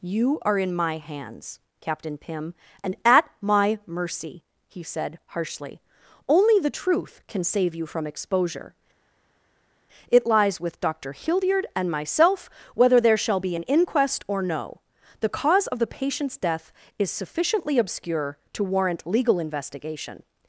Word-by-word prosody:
"You 230 - 0
are 210 -1 +2
in 190 -2 -1
my 165 -2 -1
hands. 150 -3 -11 0.2
Captain 155 -1 -5
Pym, 160 +2 -8 0.3
and 190 -1 -3
at 250 +7 +8
my 205 +1 +3
mercy," 170 -1 -6 0.2
he 180 - -12
said, 165 0 -6
harshly." 165 -1 -7 0.5
Only 410 +8 +7
the 295 -7 +1
truth 365 -1 -2
can 195 -5 -4
save 180 -2 0
you 165 0 -5
from 160 -1 -5
exposure. 175 +3 -3 1.4
It 245 -1 +6
lies 210 -5 +4
with 170 0 -6
Doctor 140 -4 -3
Hildyard 375 - 0
and 185 -1 0
myself 310 - +3 0.3
whether 250 0 +7
there 230 -2 +5
shall 210 -3 +1
be 185 -2 -3
an 170 0 -4
inquest 280 - +2
or 200 -1 -1
no; 170 -5 -5 0.4
the 220 - +1
cause 350 - +2
of - - -5
the 235 - +2
patient's 275 +2 -4
death 165 -3 -3 0.3
is 200 -3 0
sufficiently 325 - -1
obscure 160 -9 -1 0.2
to 205 - -2
warrant 190 -4 -1
legal 220 0 +2
investigation. 150 0 -7
190 Hz, 145 wpm, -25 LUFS, 165-250 Hz, 1.4 s, at